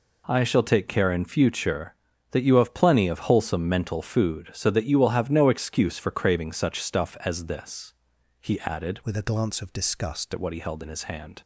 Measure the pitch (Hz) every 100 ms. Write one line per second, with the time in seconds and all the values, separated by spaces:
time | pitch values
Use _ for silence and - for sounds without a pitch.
0 | _ _ - 127 120 131 110 110 - -
1 | 95 87 90 151 131 - - 76 85 _
2 | _ _ _ 131 131 127 113 - 175 135
3 | 92 82 - 120 - 90 85 90 82 82
4 | - 127 90 80 - - 113 104 117 143
5 | 120 120 117 151 139 120 - - 90 -
6 | - - 98 85 80 78 85 - - 95
7 | 82 - 92 87 82 76 - - - _
8 | _ _ _ _ - 104 - 80 82 -
9 | - 101 104 110 110 - 98 - - -
10 | 85 73 - 87 87 82 85 78 78 78
11 | - 82 76 -